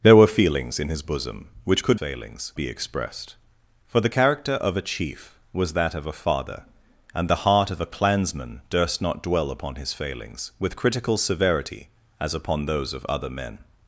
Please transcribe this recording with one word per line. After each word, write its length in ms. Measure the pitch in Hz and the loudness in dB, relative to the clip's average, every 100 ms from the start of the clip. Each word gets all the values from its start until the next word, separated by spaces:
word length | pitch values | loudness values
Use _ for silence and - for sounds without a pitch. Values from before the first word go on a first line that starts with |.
There 120 | 107 | 12
were 120 | 110 107 | 10 10
feelings 520 | - 90 69 62 - | 6 2 2 -4 -6
in 100 | 73 | -4
his 140 | 78 | -4
bosom 440 | - 73 62 53 - - | -6 -6 -6 -12 -16 -12
which 200 | - 95 | 0 2
could 180 | - | 2
failings 580 | 113 73 64 55 57 - - | 0 -2 -8 -12 -14 -12 -8
be 100 | 65 | -8
expressed; 680 | 57 - 69 58 - - - _ _ _ _ _ | -8 -8 -6 -8 -10 -16 -18 _ _ _ _ _
for 140 | 120 | 0
the 80 | 110 | 0
character 440 | 131 131 147 - | 2 2 2 -4
of 220 | 135 - | -2 -2
a 60 | 92 | -2
Chief 560 | - - 73 - - _ _ | -6 -6 -6 -8 -20 _ _
was 200 | 92 90 | -4 -2
that 200 | 85 82 | 0 -2
of 140 | 85 76 | -2 -8
a 60 | |
father, 500 | - 87 69 65 50 - _ _ _ - | -4 -2 0 -4 -14 -16 _ _ _ -10
and 160 | - 85 | -4 0
the 160 | 85 | 2
heart 240 | 101 101 98 | 4 4 4
of 100 | 92 | -2
a 60 | |
clansman 760 | 85 - 101 101 90 71 62 58 - | -6 0 2 2 0 -4 -10 -14 -2
durst 280 | 87 85 - | 0 0 0
not 220 | 90 - | -4 -4
dwell 300 | 87 85 71 | -2 0 0
upon 240 | 67 69 | -6 -8
his 180 | 65 67 | -8 -10
failings 580 | - 71 62 53 - - _ | -8 -8 -8 -12 -12 -14 _
with 180 | 185 | -4
critical 420 | - 123 120 120 107 | 0 0 0 -2 0
severity 720 | - 87 95 78 67 - - _ _ _ | 0 2 2 2 -4 -14 -18 _ _ _
as 140 | 76 | -6
upon 320 | 78 - 76 | -6 -4 -4
those 280 | 73 76 64 | -2 -4 -4
of 120 | 65 | -8
other 240 | - 73 65 | -6 -6 -6
men. 300 | 65 60 50 - _ | -10 -12 -14 -20 _